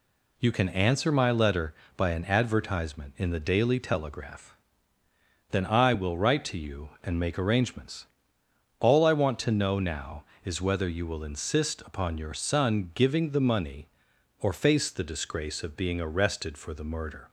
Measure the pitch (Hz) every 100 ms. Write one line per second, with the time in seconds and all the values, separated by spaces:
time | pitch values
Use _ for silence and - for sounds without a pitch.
0 | _ _ _ _ 123 - 95 95 101 139
1 | 165 143 123 117 107 90 78 - - -
2 | 92 82 85 101 120 110 - 92 82 76
3 | 73 - 90 82 80 95 117 127 - 87
4 | 78 76 - - - _ _ _ _ _
5 | _ _ _ _ _ 101 90 110 127 110
6 | 92 85 107 147 - 92 73 69 76 -
7 | - 85 85 85 92 123 120 - - -
8 | - _ _ _ _ _ _ _ 117 147
9 | 160 151 143 120 - 104 98 98 92 76
10 | 76 76 - - 98 82 95 98 92 82
11 | 82 80 76 76 - 151 151 - - -
12 | 90 82 78 78 - 147 127 107 87 -
13 | 131 156 160 139 127 110 78 67 - _
14 | _ _ _ _ 104 - 147 151 - -
15 | 78 78 - 82 78 - 85 73 92 87
16 | 82 82 98 - - 73 - 80 78 80
17 | 78 - -